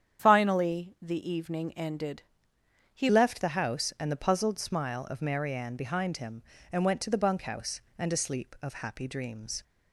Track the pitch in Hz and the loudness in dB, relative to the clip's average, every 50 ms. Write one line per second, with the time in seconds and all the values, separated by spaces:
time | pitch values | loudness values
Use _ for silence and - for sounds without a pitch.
0 | _ _ _ _ - 220 208 208 208 202 190 180 180 170 170 175 175 185 - _ | _ _ _ _ 8 8 10 10 8 4 4 4 2 2 0 -2 -6 -10 -16 _
1 | 180 165 170 160 - 175 175 165 165 165 165 160 160 165 - - 165 156 156 151 | -4 -4 -4 -2 -2 -2 -4 -4 -4 -4 -4 -4 -4 -6 -6 -6 -6 -4 -4 -4
2 | 156 147 143 - _ _ _ _ _ _ _ _ _ _ _ _ _ _ _ - | -4 -6 -6 -10 _ _ _ _ _ _ _ _ _ _ _ _ _ _ _ 0
3 | 269 262 208 220 247 240 - - - 165 143 190 165 120 117 - - - - - | 4 6 8 8 8 6 2 -2 -4 -2 0 0 0 0 -2 -2 -4 -6 -4 -4
4 | 160 147 147 - - 196 185 180 214 220 202 - - - 190 165 143 127 120 123 | -2 -2 -2 0 2 2 2 4 2 -2 -2 -2 -6 -4 -2 -2 -2 -2 -4 -6
5 | 135 - 127 - 151 151 139 143 151 143 135 123 123 120 123 123 135 117 165 185 | -6 -6 -6 -4 -2 -2 0 -2 -2 -2 -4 -4 -6 -6 -6 -8 -6 -4 -2 -2
6 | 190 185 165 - 123 110 113 113 - - - - - - - 180 180 190 190 - | -2 -2 -4 -6 -8 -10 -10 -12 -16 -18 -20 -20 -14 -4 0 2 2 2 2 0
7 | - 220 214 202 208 196 190 185 - - 107 - 113 - - - _ _ _ - | 0 -2 0 2 2 2 2 0 -4 -6 -8 -6 -6 -8 -10 -10 _ _ _ -6
8 | 170 170 165 156 - - 139 127 120 _ - - - 139 - - - 113 - - | -4 -2 -2 -2 -2 -2 -4 -4 -6 _ -12 -10 -10 -10 -8 -6 -10 -8 -8 -8
9 | 131 131 135 135 127 120 113 110 110 113 - - - _ _ _ _ _ | -10 -8 -6 -6 -6 -8 -10 -12 -10 -8 -8 -10 -10 _ _ _ _ _